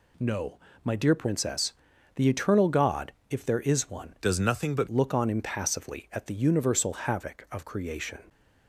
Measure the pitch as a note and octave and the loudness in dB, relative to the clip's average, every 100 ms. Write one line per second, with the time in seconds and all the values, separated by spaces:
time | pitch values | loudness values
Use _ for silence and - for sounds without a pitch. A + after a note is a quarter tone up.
0 | _ _ A#2+ G#2 E2 - - - B2 A2+ | _ _ -2 -2 -6 -10 -20 -8 -4 2
1 | C#3 D#3 A#2 G2+ D#2+ C#2 - _ _ _ | 2 2 0 -2 -4 -4 -6 _ _ _
2 | _ - C3 C3 - G#3 F#3 C#3+ C#3+ D2 | _ 2 2 4 4 4 6 4 2 0
3 | C#2 _ _ C#3 - A#2 C#3 D3 - F2 | -8 _ _ -4 0 0 2 0 -2 -12
4 | - - G2+ F#2 G2 A#2+ D3+ C#3+ A#2 A#2 | -14 -2 0 2 2 0 -2 -2 0 0
5 | C3 B2+ A#2 G#2+ - - F#2+ - - - | 2 2 2 0 -4 -4 -4 -4 -8 -12
6 | - - - G2+ C3+ E3 B2+ A#2 G2 - | -8 -10 -8 0 2 4 2 2 0 -4
7 | - G#2 - - - G2 - G#2 E2+ D#2 | -4 -4 -6 -14 -12 -12 -8 -8 -6 -6
8 | - - - _ _ _ | -8 -12 -18 _ _ _